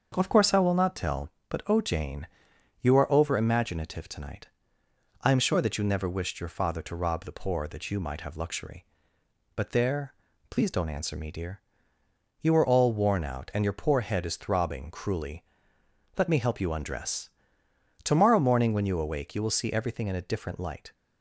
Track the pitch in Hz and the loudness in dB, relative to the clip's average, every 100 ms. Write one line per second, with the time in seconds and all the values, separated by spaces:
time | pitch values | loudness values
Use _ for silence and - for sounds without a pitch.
0 | _ - 185 220 202 196 180 180 185 - | _ -4 4 4 6 4 4 4 0 0
1 | 82 69 71 _ _ - - 220 220 80 | -2 -2 -6 _ _ -6 0 0 2 -2
2 | 71 135 73 _ _ _ _ _ 123 135 | -2 -6 -10 _ _ _ _ _ 4 6
3 | - 143 147 120 113 117 117 82 80 - | 6 4 4 2 2 2 0 -4 -6 -8
4 | - - 71 69 - _ _ _ _ _ | -10 -10 -10 -12 -18 _ _ _ _ _
5 | _ _ 135 131 - 151 123 - 104 98 | _ _ 2 2 2 2 0 0 0 0
6 | 92 92 90 - 85 - 90 82 - 85 | 0 -2 -4 -6 -10 -2 -2 -2 -6 -4
7 | 87 82 - - 95 85 76 73 - 101 | -2 -2 -6 -8 -4 -2 -4 -8 -4 -4
8 | 76 73 76 76 80 - - - _ _ | -4 -6 -8 -8 -6 -6 -10 -16 _ _
9 | _ _ _ _ _ - 104 120 123 143 | _ _ _ _ _ -8 -2 0 0 -2
10 | 139 _ _ _ _ - 202 - 80 73 | -6 _ _ _ _ -2 0 0 -2 -4
11 | - 78 78 82 85 95 _ _ _ _ | -6 -8 -8 -8 -10 -10 _ _ _ _
12 | _ _ _ _ 156 160 135 127 123 107 | _ _ _ _ 2 4 6 6 4 4
13 | 104 98 73 65 - 107 101 98 - 139 | 2 2 -2 -6 -6 -2 0 0 0 0
14 | 107 101 85 - - 95 85 69 76 - | 2 -2 -2 -8 -2 0 0 -4 -10 -8
15 | - 90 71 - _ _ _ _ _ _ | -4 -4 -4 -10 _ _ _ _ _ _
16 | _ - 175 151 120 - 90 78 71 67 | _ -4 2 2 2 0 -2 -2 -4 -6
17 | - - - _ _ _ _ _ _ _ | -6 -8 -10 _ _ _ _ _ _ _
18 | - 151 214 220 127 123 117 107 101 87 | 0 4 6 6 4 4 4 2 2 0
19 | 76 73 71 101 107 - 113 113 120 - | 0 -4 -4 -4 -2 -2 -2 -2 -4 -4
20 | 107 92 - 107 - - 87 69 - _ | -4 -4 -4 -6 -4 -6 -8 -8 -16 _
21 | _ _ | _ _